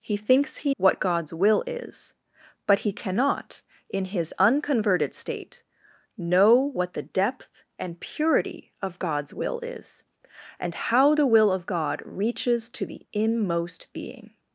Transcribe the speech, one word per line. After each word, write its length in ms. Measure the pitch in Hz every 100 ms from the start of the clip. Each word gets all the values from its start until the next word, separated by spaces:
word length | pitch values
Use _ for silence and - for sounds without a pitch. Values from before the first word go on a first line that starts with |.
He 160 | - 208
thinks 400 | 214 262 277 -
he 160 | 285 269
what 220 | 190 -
God's 340 | 190 170 160
will 300 | 165 202 214 -
is, 480 | - - - - _ _ _ - _ -
but 140 | 196
he 120 | 214
cannot, 680 | 196 202 190 277 - - - _ _ _
in 160 | 196 190
his 260 | 190 160 -
unconverted 760 | 202 285 294 247 208 175 147
state, 480 | - - - - - _ _ _ _ _ -
know 400 | 170 180 208 247
what 380 | 277 247 180
the 80 | 160
depth 600 | 135 185 208 - - _ _ -
and 220 | 180 170
purity 720 | - - 320 262 - - _ _
of 180 | 190 165
God's 360 | 175 147 143
will 240 | 170 165 -
is, 440 | - - - - _ _ _ - - -
and 140 | 175
how 400 | - - 240 285
the 120 | 302 277
will 260 | 220 214
of 140 | 185 175
God 340 | 175 147 147
reaches 640 | - 170 220 233 254 240 -
to 160 | -
the 180 | 214 - _
inmost 760 | 208 220 233 190 170 175 - -
being. 380 | - - - - _ _